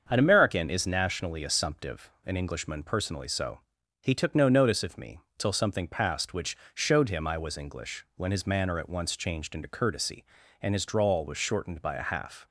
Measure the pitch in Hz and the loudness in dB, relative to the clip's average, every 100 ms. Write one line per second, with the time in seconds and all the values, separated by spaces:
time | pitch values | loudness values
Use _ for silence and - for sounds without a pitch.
0 | _ 123 151 202 143 92 80 90 92 92 | _ 4 8 8 6 2 0 -2 0 0
1 | 92 - 87 82 73 - 80 76 67 58 | 0 -2 -4 -6 -2 -2 -2 -4 -8 -10
2 | - _ - 92 90 82 - 76 73 110 | -14 _ -4 -2 -2 -4 -6 -8 -2 -2
3 | - 76 65 - 62 55 _ _ _ _ | -2 -8 -6 -4 -4 -8 _ _ _ _
4 | - 131 170 151 135 131 127 104 87 - | -2 0 2 4 6 8 6 4 -2 -8
5 | 57 - _ - 107 - 107 98 87 - | -14 -16 _ -4 -2 0 0 0 -4 -2
6 | 101 76 - 90 - - - - - 151 | 0 0 -4 -6 -6 -10 -16 -6 2 4
7 | 131 82 78 82 80 76 71 64 60 - | 4 0 -2 -2 -4 -8 -10 -10 -10 -12
8 | - - 92 98 98 98 95 85 - 87 | -14 -4 -2 0 0 0 2 -2 -4 -4
9 | 87 - 95 80 76 80 71 - 117 73 | -4 -4 -4 -4 -6 -8 -10 -2 0 0
10 | - - _ - - _ 98 101 - 107 | -2 -6 _ -20 -20 _ 0 0 0 2
11 | 104 87 76 73 - 104 - 82 78 67 | 4 2 -2 -4 -2 -2 -4 -6 -4 -4
12 | - 82 - - - | -4 -4 -6 -16 -20